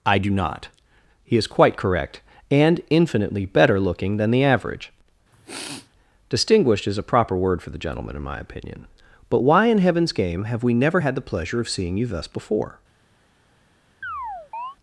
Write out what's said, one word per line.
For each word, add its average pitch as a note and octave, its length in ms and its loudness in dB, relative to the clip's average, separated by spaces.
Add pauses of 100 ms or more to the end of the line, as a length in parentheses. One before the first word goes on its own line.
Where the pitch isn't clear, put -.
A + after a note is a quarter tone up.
I G2+ 120 4
do G2 120 0
not. G2 400 -2 (540)
He - 140 0
is G#2+ 100 0
quite C#3+ 300 2
correct, F2 440 -4 (280)
and D3+ 400 4
infinitely A2 560 2
better A#2 340 4
looking F#2+ 380 -2
than G#2+ 140 0
the B2+ 120 2
average. B2+ 480 0 (1400)
Distinguished C3 580 2
is G2+ 120 -2
a G2 40 -6
proper A2 340 0
word F2+ 260 0
for - 80 -14
the D#2 80 -12
gentleman C2 380 -8
in D2 60 -8
my C2+ 140 -8
opinion. - 500 -14 (420)
But A#2 120 2
why, D#3+ 280 4
in A3+ 120 4
Heaven's E3+ 340 2
game, F#2 320 -2
have A2+ 180 -4
we A#2+ 100 2
never D#3 280 2
had C#3+ 160 0
the C#3 60 -4
pleasure A2 400 -4
of A2+ 80 -6
seeing F2+ 280 -4
you A#2+ 100 -2
thus F2+ 200 -8
before?" - 520 -6 (2000)